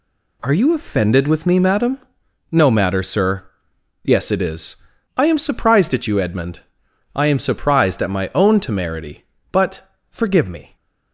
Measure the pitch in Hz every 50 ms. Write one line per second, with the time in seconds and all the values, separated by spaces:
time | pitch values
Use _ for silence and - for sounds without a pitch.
0 | _ _ _ _ _ _ _ _ - 131 143 180 240 302 339 294 - - - 131
1 | 107 104 117 135 139 147 156 151 - 180 180 185 180 185 196 208 240 247 269 -
2 | _ _ _ _ _ _ _ _ _ _ 160 165 156 135 113 110 98 92 95 95
3 | 87 - - 107 95 92 98 95 - - _ _ _ _ _ _ _ _ _ _
4 | _ 135 123 98 - - 107 90 95 80 80 82 - - - _ - _ _ _
5 | _ _ _ - 277 330 320 285 - - 262 - - 226 226 208 175 - - 113
6 | - 107 104 101 92 87 87 90 85 87 82 - _ _ _ _ _ _ _ _
7 | _ _ _ - 147 151 143 135 - - 120 - - 147 143 135 110 95 - -
8 | 101 90 98 98 95 - - 143 190 208 220 208 - - 107 98 90 82 82 80
9 | 78 73 73 - _ _ _ _ _ _ - 185 190 185 - - _ _ _ _
10 | _ _ _ - 233 202 185 175 113 92 87 - - _ _ _ _ _ _ _
11 | _ _